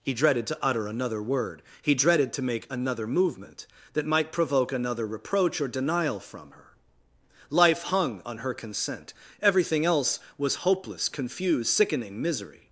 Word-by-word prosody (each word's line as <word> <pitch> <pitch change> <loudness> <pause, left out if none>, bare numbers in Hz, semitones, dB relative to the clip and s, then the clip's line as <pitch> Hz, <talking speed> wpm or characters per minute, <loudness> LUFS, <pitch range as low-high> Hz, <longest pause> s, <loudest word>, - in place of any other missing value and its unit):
He 135 - -1
dreaded 130 -3 +2
to - - -3
utter 115 -6 0
another 110 0 -3
word, 125 +4 -3 0.2
he 145 - +4
dreaded 145 +1 +4
to 140 - -3
make 120 -3 -2
another 125 -3 -3
movement, 170 +4 -2 0.3
that 150 -1 -1
might 155 0 +2
provoke 140 -7 +1
another 120 -3 -2
reproach 170 - -1
or 145 - 0
denial 140 - -1
from - - -16
her. - - -24 0.8
Life 170 +1 +5
hung 165 - 0
on 120 -2 -8
her 130 +1 -3
consent; 110 -3 -5 0.3
everything 180 -6 +3
else 150 -7 +2 0.2
was 140 -1 +1
hopeless, 190 +1 0
confused, 135 -1 -1
sickening 115 - +2
misery. 165 -3 -4
135 Hz, 155 wpm, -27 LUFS, 120-165 Hz, 0.8 s, Life